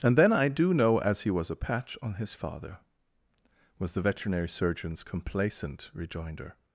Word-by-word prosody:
"And 120 -1 +6
then 200 +8 +9
I 140 - +5
do 165 +6 +3
know 115 -8 +6
as 105 0 +1
he 110 - -1
was 85 -4 0
a - - -4
patch 120 +7 -4
on 110 -6 -6
his 105 +1 -5
father," - - -9 1.0
was 90 -2 -5
the 95 - -1
veterinary 95 -3 -1
surgeon's 85 -2 -2
complacent 100 -5 -4
rejoinder. 80 -1 -9
100 Hz, 170 wpm, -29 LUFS, 85-120 Hz, 1.0 s, then